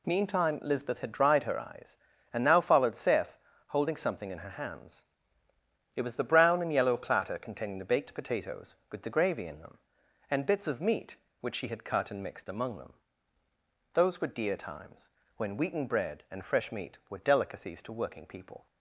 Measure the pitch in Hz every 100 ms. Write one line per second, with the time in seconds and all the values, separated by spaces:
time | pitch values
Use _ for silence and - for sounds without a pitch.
0 | - 180 202 185 165 151 - 139 - 120
1 | 113 - 139 151 113 110 113 50 - -
2 | _ _ _ 120 131 170 - 156 123 107
3 | - 135 87 - _ _ _ 147 147 156
4 | 123 98 98 87 95 95 131 82 64 -
5 | _ _ _ _ _ _ _ _ _ -
6 | 120 - 120 160 165 175 170 147 127 120
7 | - 113 - 87 - 104 104 95 95 123
8 | 143 - 127 113 92 50 - - _ 101
9 | - 151 185 135 85 76 85 - _ _
10 | _ _ _ 139 135 202 - 123 190 226
11 | - - _ _ 123 - 113 110 - 107
12 | 95 101 98 - - 98 127 92 64 -
13 | _ _ _ _ _ _ _ _ _ -
14 | 180 175 147 117 104 92 - 76 90 -
15 | - _ _ _ 104 104 165 160 131 113
16 | 87 73 _ 95 - 131 - 110 87 -
17 | _ 95 139 139 98 - 92 82 - 113
18 | 101 - 76 92 - - _ _